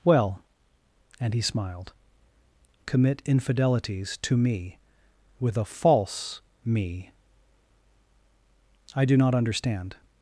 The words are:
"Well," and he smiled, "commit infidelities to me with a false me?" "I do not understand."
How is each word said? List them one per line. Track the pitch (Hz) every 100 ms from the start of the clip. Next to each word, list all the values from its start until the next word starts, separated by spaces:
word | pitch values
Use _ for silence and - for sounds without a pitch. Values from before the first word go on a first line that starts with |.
"Well," | 175 151 101 98 _ _ _ _ _ _ _ -
and | 120
he | 117
smiled, | - 117 95 87 92 _ _ _ _ _ _ _ _ _ -
"commit | 131 131 139
infidelities | - 135 - 123 131 123 - 95 98 -
to | - 123
me | 123 104 90 - _ _ _ _ _ _
with | 123 107
a |
false | 104 - 170 131 95 - - - _ _
me?" | 117 113 90 90 92 _ _ _ _ _ _ _ _ _ _ _ _ _ _ _ _ _ -
"I | 135
do | 135 135
not | 131
understand." | 123 117 104 127 101 92 - _ _